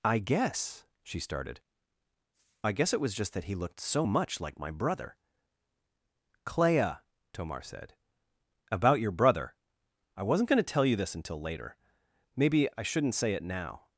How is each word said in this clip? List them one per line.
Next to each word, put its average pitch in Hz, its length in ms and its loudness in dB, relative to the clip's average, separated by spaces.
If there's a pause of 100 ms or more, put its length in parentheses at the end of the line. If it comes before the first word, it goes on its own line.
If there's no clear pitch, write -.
"I 113 140 4
guess," 131 680 0 (180)
she - 160 -6
started,"... - 420 -6 (1000)
I 107 80 0
guess 139 200 0
it - 100 0
was 127 120 0
just 101 200 -4
that 90 100 -4
he 98 100 -6
looked 87 260 -6
so - 280 0
much 143 340 0
like 76 200 -8
my 76 120 -6
brother." 113 460 -4 (1300)
"Clea," 160 540 2 (340)
Tomar 78 280 -8
said. - 340 -16 (760)
"About 110 300 4
your 110 100 0
brother. 85 460 4 (580)
I 95 80 -8
wasn't 170 260 2
going 254 140 4
to - 100 -6
tell 135 120 4
you 127 100 4
this 98 200 -2
until 80 260 -8
later. 78 360 -8 (600)
Maybe 147 400 4
I 113 60 -8
shouldn't 139 320 0
say 110 180 0
it 85 100 -2
now. 87 440 -8 (100)